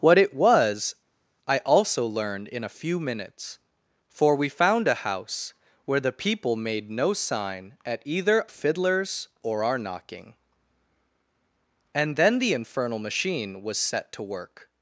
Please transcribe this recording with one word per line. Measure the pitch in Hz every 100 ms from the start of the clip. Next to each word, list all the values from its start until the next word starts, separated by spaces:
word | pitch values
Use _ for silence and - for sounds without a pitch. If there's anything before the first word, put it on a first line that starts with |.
What | 160 180
it | 196
was, | 135 202 208 113 104 - - _ _ _ _ -
I | 135
also | - 160 208 - 117
learned | 107 107 101 104
in | 123
a | 110
few | - 160 175
minutes. | 147 113 90 - - - _ _ _ _ _
For | - 151 143
we | 143
found | - 175 226 185
a | 120
house | 107 95 - - - _ _ _
where | - 139
the | 131
people | - 202 220 123
made | 113 110 110 104
no | 110 160
sign | 202 - 117 98 95 95 _
at | - 117
either | 143 175 185 220 -
fiddlers | - 143 165 185 185 196 - - _
or | 113 107
our | 110 131
knocking. | 101 90 - 92 92 _ _ _ _ _ _ _ _ _ _ _ _ _ _ _ _
And | 147 151
then | 147 180 247
the | 247
infernal | 135 113 - 123 113
machine | 107 - 185 165 101 95
was | 104 101
set | - 113 -
to | -
work. | 101 95 90 - - _